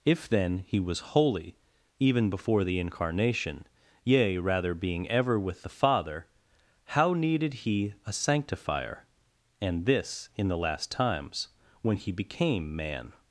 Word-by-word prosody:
If 160 +1 +3
then 90 -5 +2
He 95 +2 -1
was 90 -3 -2
holy, 135 - +2 0.4
even 120 -5 +4
before 100 +2 +1
the 90 0 0
Incarnation, 85 -1 -1 0.4
yea 120 -7 +5
rather 90 -1 0
being 90 +1 -4
ever 120 -1 +3
with 95 -2 -5
the - - -10
Father, - - +1 0.6
how 155 +5 +4
needed 160 -3 +1
He 105 -4 -1
a 105 - -7
sanctifier, 145 +7 -1 0.6
and 85 -4 -2
this - - +1
in 100 -2 -1
the 90 -2 0
last 85 -1 -2
times, - - -1 0.3
when 110 -3 +1
He 100 +1 -5
became 100 - -2
Man? 75 -5 -6
100 Hz, 140 wpm, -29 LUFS, 90-125 Hz, 0.6 s, yea